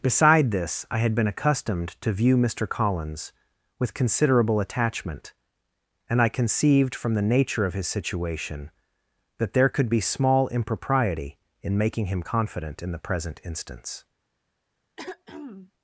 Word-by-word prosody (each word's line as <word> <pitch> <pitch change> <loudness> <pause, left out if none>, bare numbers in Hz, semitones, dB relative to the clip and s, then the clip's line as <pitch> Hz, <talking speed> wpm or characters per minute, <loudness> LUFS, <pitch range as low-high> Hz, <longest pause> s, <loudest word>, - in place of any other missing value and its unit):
Beside 155 +2 +6
this, 90 -6 -3
I - - -3
had 115 0 +1
been 110 -1 +2
accustomed 105 -7 -1
to 110 - -1
view 120 +6 +3
Mister 120 -3 +1
Collins 85 -8 -3 0.4
with 125 -4 -3
considerable 120 -3 +3
attachment, 105 - -4 0.8
and 120 - +2
I 120 - +6
conceived 130 +3 +3
from 120 - -3
the 105 - 0
nature 115 0 +2
of 90 -1 -4
his 95 -3 -3
situation 80 -3 -5 0.7
that 110 -3 -3
there 130 +1 +5
could 135 -4 -1
be 115 -1 +2
small 130 +7 +2
impropriety 115 - -2 0.2
in 100 0 -2
making 110 0 -1
him 90 -2 -4
confident 90 -7 -4
in 90 0 -6
the 85 - -10
present 85 -3 -5
instance. 85 -3 -9
110 Hz, 135 wpm, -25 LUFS, 90-125 Hz, 0.8 s, Beside